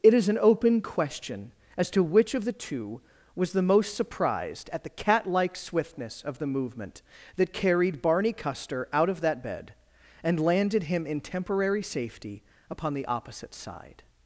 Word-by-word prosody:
It 220 - +11
is 235 -5 +5
an 210 - +2
open 230 +1 +6
question 145 - -5 0.3
as 180 -1 +1
to 190 - +4
which 215 - +4
of 255 -5 -1
the 245 - -1
two 115 -3 -8 0.3
was 185 0 -1
the 190 - +3
most 200 +2 +4
surprised 235 - -3
at - - -6
the - - -9
cat 215 0 +2
like 180 0 +1
swiftness 165 -10 -5
of 140 -3 -8
the 150 - -4
movement 125 -7 -6 0.3
that 185 -1 +1
carried 180 - +2
Barney 180 +8 +3
Custer 140 - -5
out 155 +4 +3
of 185 -3 -4
that 155 -6 -1
bed - - -9 0.5
and 165 -1 +1
landed 200 +4 +2
him 170 0 -2
in 150 -1 -4
temporary 195 +4 -1
safety 115 - -7 0.3
upon 155 -2 -4
the 135 -2 -4
opposite 120 -2 -6
side. - - -14
175 Hz, 175 wpm, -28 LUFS, 145-200 Hz, 0.5 s, It